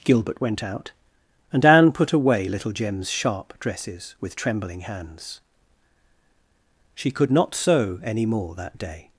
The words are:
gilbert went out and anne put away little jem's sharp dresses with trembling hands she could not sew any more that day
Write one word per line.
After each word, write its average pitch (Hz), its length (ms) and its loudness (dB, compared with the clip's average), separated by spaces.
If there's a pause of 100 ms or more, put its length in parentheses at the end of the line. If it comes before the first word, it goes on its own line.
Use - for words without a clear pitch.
gilbert 117 360 2
went 110 240 -4
out 101 300 -10 (600)
and 139 140 2
anne 160 260 10
put 156 200 0
away 127 360 2
little 101 240 -4
jem's 98 380 -6
sharp - 500 -4
dresses - 600 -10
with 92 160 -8
trembling 98 460 -6
hands 85 580 -14 (1500)
she - 180 -4
could 139 200 0
not 151 220 2
sew 110 500 0
any 113 220 -2
more 101 300 -4
that 90 220 -12
day 80 300 -12 (100)